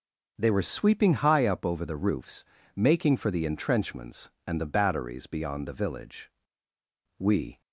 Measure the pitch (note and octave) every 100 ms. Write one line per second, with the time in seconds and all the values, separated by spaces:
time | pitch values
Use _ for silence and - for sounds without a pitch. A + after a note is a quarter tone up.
0 | _ _ _ - A2 G2 - - G#3 G#3
1 | G3+ C3 D3 D#3 A#2 F2+ F#2 E2+ D#2+ D2+
2 | G2 C#2+ - - - _ _ - A#2 E3
3 | D#3 C3 A2 F2+ D#2 D2+ - A#2+ F#2+ C2+
4 | A#1 - - _ - E2 D#2 G2+ G2+ D#2
5 | A#1+ B1+ - D#2+ D2+ C#2+ C#2 D2+ G2 B1+
6 | A1 - - _ _ _ _ _ _ _
7 | _ _ G2 G2 A#1+ - _